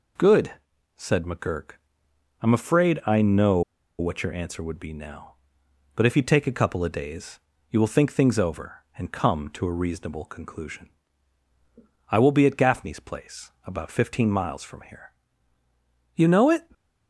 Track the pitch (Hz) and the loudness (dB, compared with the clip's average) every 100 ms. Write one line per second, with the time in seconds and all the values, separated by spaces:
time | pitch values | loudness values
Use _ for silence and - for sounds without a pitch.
0 | _ - 185 202 - - _ _ _ _ | _ 2 4 6 2 -12 _ _ _ _
1 | - 92 82 85 95 78 - - _ _ | -2 -2 -2 -8 -6 -8 -10 -20 _ _
2 | _ _ _ _ 113 117 - 170 175 160 | _ _ _ _ 0 0 2 2 2 0
3 | - 107 107 98 104 92 87 _ _ - | 0 2 4 4 4 2 -2 _ _ -6
4 | 85 - 92 85 85 - 80 82 80 78 | -6 -4 -8 -6 -10 -10 -10 -10 -12 -12
5 | 73 73 - _ _ _ _ _ _ - | -14 -16 -20 _ _ _ _ _ _ 0
6 | 117 151 127 151 139 123 98 90 85 80 | 2 2 2 0 0 -2 -2 -2 -4 -6
7 | 71 82 - - _ _ _ 110 110 - | -10 -12 -16 -20 _ _ _ 0 2 2
8 | 143 - 131 107 87 76 - - _ - | 2 2 2 2 -2 -4 -16 -20 _ -12
9 | 87 - 127 78 73 - 90 85 90 82 | -12 -2 -2 -2 -8 -6 -4 -2 -4 -4
10 | 85 78 73 - 80 - 76 - - _ | -10 -12 -14 -14 -14 -12 -12 -14 -20 _
11 | _ _ _ _ _ _ _ - _ _ | _ _ _ _ _ _ _ -20 _ _
12 | _ 104 135 143 139 139 131 135 80 - | _ 4 4 4 2 4 0 0 -8 -14
13 | - 71 - - - _ - 92 80 - | -12 -14 -12 -20 -20 _ -12 -12 -6 -2
14 | 120 - 110 101 87 69 - - - - | -2 0 0 0 -4 -10 -16 -20 -20 -20
15 | - _ _ _ _ _ _ _ _ _ | -20 _ _ _ _ _ _ _ _ _
16 | _ - 165 185 269 330 _ _ _ _ | _ 2 4 6 4 2 _ _ _ _